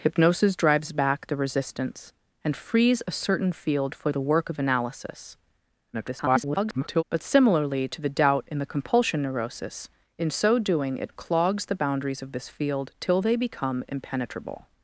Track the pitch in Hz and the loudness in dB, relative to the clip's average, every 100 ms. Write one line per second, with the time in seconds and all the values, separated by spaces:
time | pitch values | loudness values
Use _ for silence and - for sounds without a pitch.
0 | 156 - 165 175 208 185 156 151 151 151 | 2 6 4 6 2 4 4 4 0 0
1 | 139 139 - 143 135 139 - - 131 - | 0 0 -2 -2 0 -2 -4 -6 -6 -6
2 | - _ _ _ 156 147 - 226 240 247 | -20 _ _ _ -4 -4 0 4 4 2
3 | - - - 196 185 - - 143 135 - | -2 -6 -2 0 0 -2 -2 0 -2 -2
4 | 147 139 135 156 165 151 139 127 120 - | -2 0 2 2 0 -2 0 0 0 -6
5 | - - - - _ _ _ _ _ 113 | -14 -14 -20 -20 _ _ _ _ _ -8
6 | 113 127 139 127 143 160 214 131 139 165 | -6 -4 2 2 2 -2 -2 -4 -2 -2
7 | - 165 - 277 254 165 143 139 131 - | -2 -6 2 4 6 4 2 -2 -4 -4
8 | 143 139 143 139 - 147 143 147 - 240 | -4 2 4 2 -2 -6 -4 -6 2 2
9 | 233 151 139 131 120 - 104 - - _ | 2 -2 -2 -2 -4 -6 -10 -10 -18 _
10 | _ - 165 - 208 240 202 160 135 131 | _ -6 -4 0 2 2 2 0 0 -4
11 | 107 - - 165 175 202 - 190 143 139 | -8 -10 -2 2 2 0 -4 -2 0 0
12 | 139 135 135 127 - - 147 139 135 _ | -2 -6 -6 -8 -10 -4 -2 -2 -6 _
13 | - 185 208 233 240 - 135 127 - 139 | 0 0 2 0 -2 -4 -4 -2 -4 -8
14 | - 131 123 - - - - _ | -4 -4 -4 -6 -10 -12 -16 _